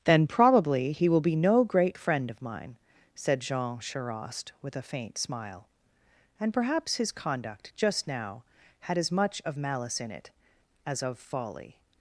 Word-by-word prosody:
"Then 160 Hz, -1 st, +8 dB
probably 150 Hz, -, +6 dB
he 175 Hz, +4 st, +2 dB
will 165 Hz, -1 st, +5 dB
be 170 Hz, 0 st, +2 dB
no 200 Hz, +10 st, +6 dB
great 185 Hz, -5 st, +2 dB
friend 140 Hz, -8 st, -1 dB
of 115 Hz, -, -18 dB
mine," 115 Hz, 0 st, -11 dB, 0.3 s
said 140 Hz, -3 st, 0 dB
Jean 125 Hz, -2 st, -4 dB
Charost, 120 Hz, -1 st, -7 dB
with 140 Hz, 0 st, -11 dB
a 135 Hz, -, -5 dB
faint 125 Hz, -5 st, -8 dB
smile; -, -, -6 dB, 0.7 s
"and 215 Hz, 0 st, -1 dB
perhaps 265 Hz, +7 st, +1 dB
his 230 Hz, -5 st, -1 dB
conduct 125 Hz, -, -7 dB
just 210 Hz, -5 st, +1 dB
now 115 Hz, -4 st, -7 dB, 0.4 s
had 175 Hz, -, -4 dB
as 170 Hz, -1 st, +1 dB
much 200 Hz, +3 st, 0 dB
of 160 Hz, -6 st, -6 dB
malice 135 Hz, -5 st, -3 dB
in 120 Hz, -3 st, -8 dB
it -, -, -14 dB, 0.5 s
as 140 Hz, -2 st, -4 dB
of 125 Hz, -3 st, -4 dB
folly." -, -, -9 dB
145 Hz, 165 wpm, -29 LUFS, 125-180 Hz, 0.7 s, Then